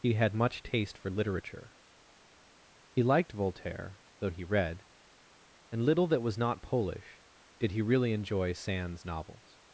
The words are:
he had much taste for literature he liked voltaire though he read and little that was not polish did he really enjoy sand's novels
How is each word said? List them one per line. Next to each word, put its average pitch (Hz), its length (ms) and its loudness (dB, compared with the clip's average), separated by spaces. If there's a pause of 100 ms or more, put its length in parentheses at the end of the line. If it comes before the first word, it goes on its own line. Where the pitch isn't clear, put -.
he 120 120 2
had 107 200 2
much 113 300 0
taste - 340 -2
for 98 140 -6
literature 98 640 -4 (1120)
he 123 120 2
liked 135 300 2
voltaire 95 680 -6 (160)
though 101 140 -2
he 87 120 -10
read 87 400 0 (880)
and 117 140 0
little 165 220 4
that 143 160 2
was 113 160 -2
not 117 240 0
polish - 580 -2 (380)
did 104 140 0
he 110 100 0
really 120 280 4
enjoy 98 420 0
sand's 90 520 -4
novels - 560 -10 (140)